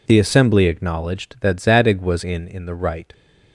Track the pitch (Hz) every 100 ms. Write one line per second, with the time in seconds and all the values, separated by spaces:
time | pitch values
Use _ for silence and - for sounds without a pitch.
0 | - 110 98 135 127 101 90 80 90 82
1 | 82 98 - - 101 90 - 113 113 95
2 | 90 87 90 87 85 95 87 87 87 82
3 | 85 - _ _ _